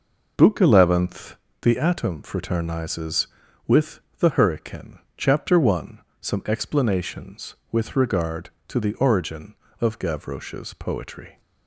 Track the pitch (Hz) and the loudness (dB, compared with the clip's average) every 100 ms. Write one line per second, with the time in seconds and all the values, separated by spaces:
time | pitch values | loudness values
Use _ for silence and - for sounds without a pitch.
0 | _ _ _ - 180 - 180 104 87 87 | _ _ _ 4 4 6 6 8 6 4
1 | 90 - - - _ _ 120 120 156 175 | 0 -6 -18 -20 _ _ 0 2 0 0
2 | 101 80 - 92 - 87 82 82 82 - | -4 -6 -6 -8 -4 -4 -2 -4 -6 -6
3 | 80 - - _ _ _ - 123 - - | -4 -4 -6 _ _ _ 2 2 2 -12
4 | _ _ 170 - 101 76 - - - - | _ _ 0 4 2 0 -10 -14 -14 -20
5 | _ _ - 147 - 175 127 87 - - | _ _ 0 0 2 2 4 0 -4 -18
6 | _ _ - 98 - 110 - 147 120 92 | _ _ -6 -4 -2 -4 -2 0 0 0
7 | 87 - 78 - - - _ 117 110 131 | -4 -12 -14 -16 -18 -18 _ -4 -2 -2
8 | 127 95 82 82 87 _ _ 123 104 - | 0 0 -2 -6 -10 _ _ -4 -2 0
9 | 135 101 82 78 80 - _ _ 117 - | 2 2 -2 -12 -14 -20 _ _ -4 -2
10 | 90 78 - 69 - 52 - - - 67 | -4 -4 -6 -8 -8 -12 -12 -10 -6 -6
11 | 57 - - _ _ _ | -8 -16 -18 _ _ _